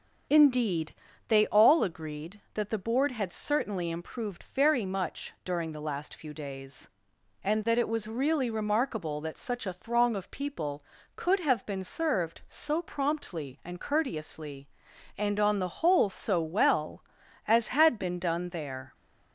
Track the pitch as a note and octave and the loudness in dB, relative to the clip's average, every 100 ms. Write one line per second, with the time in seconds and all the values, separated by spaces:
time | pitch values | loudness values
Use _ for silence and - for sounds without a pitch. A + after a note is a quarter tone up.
0 | _ _ _ D4+ D4 B3 A#3 E3 D#3 - | _ _ _ 8 8 6 2 0 -2 -10
1 | - - _ G#3+ G#3+ G#3 A3+ D#4+ G3+ E3 | -20 -20 _ 2 6 8 8 6 2 -2
2 | D#3 D3+ D#3+ G3+ _ - G3+ G#3 A3+ A#3+ | -6 -6 -8 -12 _ -4 -2 -2 0 0
3 | C#4 A#3 F#3 - - D4 - F#3+ E3+ E3 | 0 -2 -4 -6 -2 0 0 -2 -2 -4
4 | - - G#3+ F3 - - D4 C#4+ F#3+ G3 | -6 -6 -6 -6 -8 0 2 2 0 -2
5 | F3 - - - - F3 E3 D3+ D3+ C#3+ | -2 -4 -12 -12 -4 -2 -2 -4 -4 -4
6 | C#3+ - D3+ D3+ C#3+ C3+ C3+ - - _ | -6 -12 -10 -8 -8 -8 -12 -16 -20 _
7 | _ _ _ _ F#3+ A3 A3 A#3 A3+ A3+ | _ _ _ _ -2 0 2 2 2 -2
8 | A3 A3+ C#4+ D#4+ B3 A3 G#3 G#3+ C4 G#3 | -4 -2 0 0 0 -2 0 0 0 -2
9 | E3 D3 D#3 - - A#3+ F#3 F3 - A#3 | -4 -4 -4 -6 -6 -4 -4 -8 -2 2
10 | A#3+ G#3+ - - C#4 - D3+ C#3+ _ - | 2 0 -6 -6 -6 -4 -4 -6 _ -20
11 | - - F4 G4 D#4 A3+ - F#3+ F#3 - | -20 -4 0 2 2 0 0 -6 -6 -4
12 | D#4+ G#3+ E3 - - - - D#4 - - | 0 0 -2 -6 -16 -12 -2 -2 -2 -2
13 | C#4 D#4 - E3+ C#3 C3 - F3+ - D4+ | 0 -2 -4 -6 -6 -10 -10 -10 -2 -2
14 | C#4 D#3+ - - D3+ C#3 C#3 _ - - | 0 -4 -8 -10 -8 -10 -14 _ -20 -20
15 | - - G#3 G#3 G#3 G#3 F3+ - E4 F#4 | -20 -4 -2 2 2 2 -2 2 4 4
16 | G#3 - - F3+ D#3+ F#3 C#4+ F3+ D#3+ E3+ | 2 -2 0 0 0 2 2 2 -2 -12
17 | _ _ - - - A#3 - C4+ D#4+ A#3 | _ _ -20 -16 0 0 2 4 4 4
18 | F#3 F3+ F3 E3 F3 E3 C#3+ C3 C3 _ | -4 -2 -2 -2 -4 -6 -6 -8 -10 _
19 | _ _ _ | _ _ _